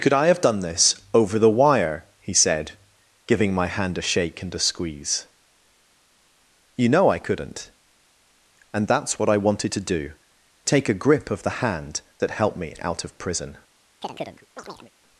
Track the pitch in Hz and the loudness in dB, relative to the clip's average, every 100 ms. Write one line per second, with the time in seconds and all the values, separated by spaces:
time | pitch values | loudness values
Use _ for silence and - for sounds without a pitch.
0 | 139 139 160 180 131 104 87 85 - - | 4 4 4 4 2 2 -4 2 2 2
1 | - 117 101 107 110 107 147 127 82 76 | 0 2 2 4 4 6 4 4 0 -4
2 | - _ - 92 95 78 76 - _ _ | -12 _ -2 2 2 0 -4 -14 _ _
3 | _ _ - 107 104 92 90 107 95 87 | _ _ 0 2 2 2 -2 -2 -4 -4
4 | - 95 85 - 92 82 - - 87 73 | -2 -2 -2 -6 -10 -4 -4 -4 -8 -8
5 | 73 - - _ _ _ _ _ _ _ | -6 -6 -8 _ _ _ _ _ _ _
6 | _ _ _ _ _ _ _ - 117 156 | _ _ _ _ _ _ _ 0 2 4
7 | 170 85 - 90 69 - - _ _ _ | 4 0 -4 -6 -6 -12 -16 _ _ _
8 | _ _ _ _ _ _ _ 107 104 127 | _ _ _ _ _ _ _ -4 0 0
9 | - - 107 104 101 101 107 107 92 87 | 0 -2 2 2 2 0 -4 -6 -4 -4
10 | 71 - _ _ _ _ - 143 131 95 | -4 -14 _ _ _ _ 0 2 2 0
11 | 131 143 - 104 95 - 120 85 71 - | 2 2 0 -4 -4 -2 -4 -4 -8 -12
12 | _ _ 92 - 107 - 80 76 87 85 | _ _ -4 0 -2 -2 -10 -6 -6 -6
13 | 82 _ 95 85 69 71 _ _ _ _ | -10 _ -6 -6 -8 -14 _ _ _ _
14 | - 131 127 76 _ - 208 - - _ | -14 -10 -12 -12 _ -20 -18 -18 -20 _
15 | _ | _